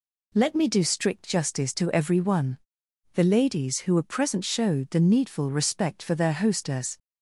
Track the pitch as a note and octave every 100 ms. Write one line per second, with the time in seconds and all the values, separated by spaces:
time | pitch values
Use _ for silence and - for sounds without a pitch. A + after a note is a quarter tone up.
0 | _ _ _ G#3 C#4 D#4 D4+ G#3 D#3+ -
1 | G#3 - - F3+ D3+ - C3+ - E3+ -
2 | D#3 F3+ F3+ F#3+ C3 C3 _ _ _ _
3 | _ - F3 G#3+ C4+ E3+ C3 - - F3
4 | D#3+ - F#3+ F#3+ F#3 - A3 C#3+ C3+ E3
5 | E3+ A#3 B3+ - C#3 C#3+ - - - -
6 | - D#3+ E3 D3+ A3 F#3 - C3+ B2 -
7 | _ _